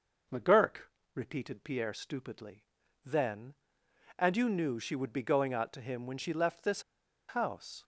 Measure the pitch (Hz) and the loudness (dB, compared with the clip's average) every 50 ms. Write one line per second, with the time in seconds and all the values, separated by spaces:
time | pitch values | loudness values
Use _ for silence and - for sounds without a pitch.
0 | _ _ _ _ _ _ 131 123 104 175 196 220 196 - - - - _ _ _ | _ _ _ _ _ _ -8 -2 6 8 8 8 8 6 0 -14 -20 _ _ _
1 | _ _ _ 135 120 - - 139 117 - 120 101 _ - 135 123 113 107 101 - | _ _ _ -8 -8 -6 -6 -6 -6 -6 -10 -12 _ -6 -4 -2 -2 -2 -4 -8
2 | - _ 147 131 123 131 113 - 110 104 98 104 _ _ _ _ _ _ _ _ | -8 _ -8 -8 -8 -10 -12 -10 -12 -14 -14 -18 _ _ _ _ _ _ _ _
3 | _ 131 131 156 131 113 104 104 117 131 143 _ _ _ _ _ _ _ _ _ | _ -2 0 0 0 0 -2 -6 -12 -16 -18 _ _ _ _ _ _ _ _ _
4 | _ - - - 180 180 180 226 247 240 202 175 165 143 120 113 - - 156 131 | _ -20 -4 0 0 2 2 2 2 2 2 2 0 0 0 -2 -4 -6 -4 -4
5 | 131 127 117 139 117 - 151 139 139 131 127 113 113 - - 135 113 127 127 120 | -4 -2 -4 -4 2 4 4 4 4 2 0 -2 -2 -4 -6 -12 -8 -8 -6 -6
6 | 123 123 131 131 - 175 156 160 170 170 - - - 208 202 - - _ _ _ | -6 -8 -8 -6 -6 -4 0 2 0 0 0 0 -2 -2 -2 -2 -6 _ _ _
7 | _ _ _ _ _ - - 240 226 143 98 85 - - - - - | _ _ _ _ _ -6 -2 -2 -2 -2 -4 -8 -12 -16 -16 -16 -16